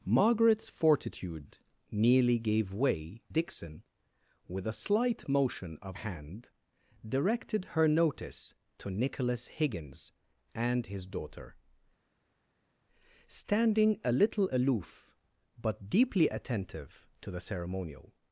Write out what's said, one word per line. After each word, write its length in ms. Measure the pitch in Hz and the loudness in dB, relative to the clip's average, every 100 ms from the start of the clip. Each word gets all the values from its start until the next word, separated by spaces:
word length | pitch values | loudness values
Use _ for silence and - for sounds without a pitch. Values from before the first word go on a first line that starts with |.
Margaret's 600 | 95 120 214 226 226 220 - | 4 4 4 4 4 4 -4
fortitude 920 | - 160 147 113 - 90 80 73 - _ _ _ | 2 4 4 2 -6 -6 -6 -10 -20 _ _ _
nearly 480 | 101 113 127 123 120 | 2 6 6 4 2
gave 340 | 113 107 98 | 2 0 0
way 480 | 98 135 85 80 107 _ | 0 0 0 -6 -12 _
Dixon, 560 | 156 170 - 80 78 _ _ _ _ _ _ - | -4 -2 -6 -6 -12 _ _ _ _ _ _ -8
with 180 | 95 92 | -4 -2
a 60 | |
slight 560 | - - 208 247 233 - | -4 0 2 2 -2 0
motion 500 | 139 135 - 90 78 | 2 2 -2 -10 -8
of 160 | 98 | -8
hand, 560 | 92 110 82 73 98 - _ _ _ _ _ 110 | -6 -6 -6 -8 -10 -12 _ _ _ _ _ -4
directed 640 | 131 170 240 - 214 185 | 0 0 -2 -2 -4 -2
her 160 | 156 160 | 2 4
notice 680 | 156 165 - 73 - - - _ _ | 4 2 0 -8 -8 -10 -14 _ _
to 120 | - | -6
Nicholas 560 | 95 135 - 123 123 - | -2 -2 0 -2 -2 -6
Higgins 640 | - 151 90 73 67 - _ _ _ _ | -2 -2 -2 -8 -12 -14 _ _ _ _
and 340 | 110 120 123 110 | -4 0 0 -2
his 180 | 98 | -6
daughter, 500 | 92 95 76 - 64 - _ _ _ _ _ _ _ _ _ _ _ _ _ _ _ _ _ | -6 -6 -6 -10 -14 -16 _ _ _ _ _ _ _ _ _ _ _ _ _ _ _ _ _
standing 720 | - - 208 233 214 214 208 | -4 0 2 4 4 4 4
a 80 | 123 | 2
little 400 | 123 214 - 196 | 4 4 2 0
aloof, 640 | 127 131 117 - - - _ _ _ _ - | 2 2 0 -2 -18 -20 _ _ _ _ -4
but 300 | 110 - 101 | -4 -4 0
deeply 380 | 190 254 190 160 | 2 2 4 2
attentive 800 | 113 - 113 92 80 71 - _ _ | 0 -2 -4 -4 -10 -12 -18 _ _
to 100 | - | -8
the 100 | 90 | -6
ceremonial. 720 | - 95 87 95 85 67 - _ _ | -4 -4 -2 -4 -6 -10 -16 _ _